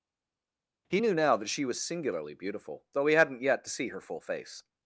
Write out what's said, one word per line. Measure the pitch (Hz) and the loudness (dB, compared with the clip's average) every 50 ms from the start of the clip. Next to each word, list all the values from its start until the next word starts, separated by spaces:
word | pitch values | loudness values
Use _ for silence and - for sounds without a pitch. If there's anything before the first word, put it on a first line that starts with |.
| _ _ _ _ _ _ _ _ _ _ _ _ _ _ _ _ _ _ | _ _ _ _ _ _ _ _ _ _ _ _ _ _ _ _ _ _
He | 170 196 | 0 2
knew | 226 226 185 | 2 2 2
now | 160 156 143 120 | 4 4 4 4
that | 101 107 101 | 4 2 -4
she | - - 143 | -4 -2 -2
was | 123 113 - | -2 -2 -4
singularly | - - 170 175 151 120 90 80 76 76 76 | -6 -6 -6 -4 -2 -2 -2 -2 -6 -8 -10
beautiful, | - 87 98 101 101 _ - 73 - _ _ | -8 -8 -8 -8 -8 _ -12 -14 -14 _ _
though | _ 143 143 | _ 0 2
he | 151 156 | 4 6
hadn't | 160 160 147 135 117 | 6 6 4 2 -2
yet | 127 135 123 - - | 0 0 0 0 -2
to | - | -10
see | - - 135 101 | -6 -6 -6 -6
her | 90 92 | -6 -10
full | - - 90 78 | -10 -10 -12 -10
face. | - - 90 71 64 - - - _ _ _ _ _ | -6 -6 -6 -6 -6 -12 -18 -20 _ _ _ _ _